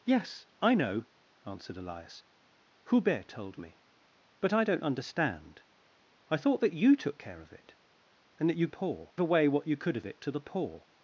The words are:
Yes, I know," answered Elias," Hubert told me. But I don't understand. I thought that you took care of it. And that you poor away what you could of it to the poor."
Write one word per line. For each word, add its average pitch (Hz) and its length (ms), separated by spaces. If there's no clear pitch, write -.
Yes, - 440
I 226 120
know," 113 320
answered 92 320
Elias," 87 460
Hubert 185 380
told 98 300
me. 82 200
But 190 140
I 220 100
don't 208 200
understand. 123 800
I 156 80
thought 269 240
that 202 120
you 214 220
took - 220
care 87 240
of 80 100
it. - 240
And 160 100
that 170 80
you 165 100
poor 143 540
away 160 280
what 143 180
you 151 100
could 147 200
of 110 100
it - 160
to - 80
the 143 100
poor." 113 460